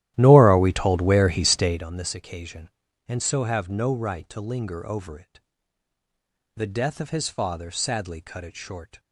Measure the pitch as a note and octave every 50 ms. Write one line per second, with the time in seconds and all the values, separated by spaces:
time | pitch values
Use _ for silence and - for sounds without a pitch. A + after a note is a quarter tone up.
0 | _ _ _ - A#2+ C3 C#3+ C#3+ A#2+ G#2 F#2+ F#2 F#2 F#2+ F#2 - - G2+ F#2 F2
1 | F2+ F#2+ G2 G2+ G2 F#2 D#2+ F#2+ E2+ - - - - F2 E2+ E2 E2 E2 F2 F2+
2 | F2 - - F#2 - - - E2+ E2+ E2 - E2 D#2+ - _ _ _ _ _ _
3 | _ - A#2+ B2 - - - C#3 B2 A2 A#2 G#2+ F#2 F2+ G2+ G#2 A#2 C3 C3+ A#2+
4 | A2+ G#2 F#2 D#2+ - _ - A2+ G#2 A2 B2 B2+ A#2 F#2+ E2+ E2+ - - G#2+ G#2+
5 | F2+ E2 D2+ D2 - _ _ _ _ _ _ _ _ _ _ _ _ _ _ _
6 | _ _ _ _ _ _ _ _ _ _ _ G#2+ A2 G2+ G2 A#2 B2 D3+ - -
7 | D#3 - - D#3+ D3 - - - G#2 F#2 F2 E2 E2+ E2+ - - - - A#2+ A2
8 | G2 F#2 E2+ E2 - - - F2+ E2+ E2 _ - - - G2 F2 E2 _ - -
9 | _ _